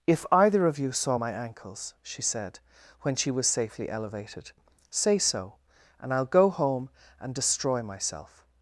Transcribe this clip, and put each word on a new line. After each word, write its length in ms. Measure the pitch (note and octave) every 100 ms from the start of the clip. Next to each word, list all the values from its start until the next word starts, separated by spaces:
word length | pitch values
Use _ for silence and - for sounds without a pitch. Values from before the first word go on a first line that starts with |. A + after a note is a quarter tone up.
| -
'If 180 | D#3+ -
either 340 | F3+ G#3 G3+
of 140 | F3 C#3+
you 120 | C3+
saw 260 | B2 C#3+
my 180 | B2 A#2
ankles,' 600 | G#2 A#2 A2+ G2 - - _
she 200 | - -
said, 380 | - A#2 G2 - _ _ - _
when 140 | D3 C3
she 140 | -
was 160 | B2+ B2
safely 440 | - A2+ - A2+
elevated, 600 | A2 G#2+ G#2 G#2 - - _ _ _ _
'say 280 | - G#3+ G3+
so, 360 | - G#2+ F#2 - _ _ _ _
and 140 | B2
I'll 120 | C3 C3
go 240 | F3+ G3
home 400 | F3 C#3 C3 C3 _ - _
and 140 | B2+
destroy 480 | C3 - - C#3 B2+
myself! 640 | A2 G2 - D2+ D2 - _ _